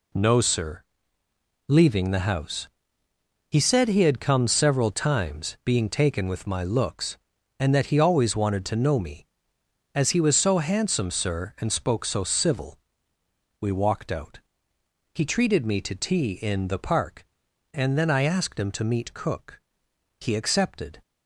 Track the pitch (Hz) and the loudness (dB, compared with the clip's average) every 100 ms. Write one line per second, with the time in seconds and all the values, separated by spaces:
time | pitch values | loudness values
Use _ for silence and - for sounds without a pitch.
0 | _ 98 107 120 113 - 80 80 _ _ | _ 0 4 4 4 0 -4 -8 _ _
1 | _ _ _ _ _ _ - 147 165 104 | _ _ _ _ _ _ 2 4 6 4
2 | 92 95 92 87 78 - - _ _ _ | 0 0 0 -4 -6 -10 -12 _ _ _
3 | _ _ _ _ _ 151 - - 247 202 | _ _ _ _ _ 0 2 2 4 4
4 | 170 123 - 135 117 - 151 131 113 - | 4 2 0 2 2 2 2 2 0 0
5 | 151 135 82 73 - - - 120 110 - | -2 0 -2 -6 -12 -6 0 0 0 2
6 | 147 120 92 92 - 92 90 120 104 - | 0 0 -4 -4 -4 -4 -2 -2 -2 -6
7 | - - _ _ _ _ 139 139 - 147 | -12 -12 _ _ _ _ 2 2 2 2
8 | 165 170 117 107 107 101 95 110 135 139 | 4 4 2 0 0 -2 -2 -2 0 0
9 | 82 76 _ _ _ _ _ _ _ 143 | -2 -10 _ _ _ _ _ _ _ -2
10 | 135 175 151 143 196 185 147 208 220 - | 0 2 2 2 2 0 0 -2 -2 -2
11 | 92 - 92 85 95 - 113 - - 113 | -4 -4 -4 -4 -8 -6 -4 -2 -2 -4
12 | - 107 92 - 175 107 73 - _ _ | -2 -4 -2 0 0 -2 -6 -14 _ _
13 | _ _ _ _ _ _ 104 95 104 98 | _ _ _ _ _ _ -4 0 0 -2
14 | - 82 73 - _ _ _ _ _ _ | -6 -8 -8 -18 _ _ _ _ _ _
15 | _ - 147 - 240 196 110 101 - 95 | _ -6 -2 0 2 2 2 -2 -4 -8
16 | - 185 123 90 107 98 92 95 - 165 | -2 0 0 -2 -2 -2 -2 -4 0 -2
17 | 95 - _ _ _ _ _ 139 131 139 | -2 -12 _ _ _ _ _ -4 -2 0
18 | 160 135 143 185 - - 101 - 110 117 | 0 2 0 0 -4 -4 -6 -2 -2 -2
19 | - - 160 117 - - _ _ _ _ | -4 -8 -6 -6 -10 -20 _ _ _ _
20 | _ _ - 107 - - 190 - 78 - | _ _ -4 -2 0 -2 -2 -4 -12 -12
21 | _ _ | _ _